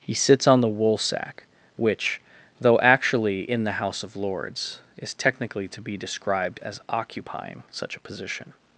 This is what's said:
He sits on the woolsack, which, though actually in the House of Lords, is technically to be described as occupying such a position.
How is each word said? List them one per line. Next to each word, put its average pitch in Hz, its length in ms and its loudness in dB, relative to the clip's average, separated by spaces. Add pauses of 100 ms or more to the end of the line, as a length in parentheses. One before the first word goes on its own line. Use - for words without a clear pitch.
He - 120 -6
sits - 340 4
on 127 140 8
the 120 60 4
woolsack, - 760 -2 (300)
which, - 460 0 (380)
though 120 220 6
actually 113 640 4
in 117 180 0
the 101 80 0
House 101 300 -4
of 95 120 -14
Lords, - 640 -6 (220)
is - 140 -12
technically 110 540 -2
to - 120 -14
be 107 160 -8
described 92 640 -4
as 117 160 -10 (100)
occupying - 800 -8
such - 240 -8
a - 60 -16
position. - 520 -12 (240)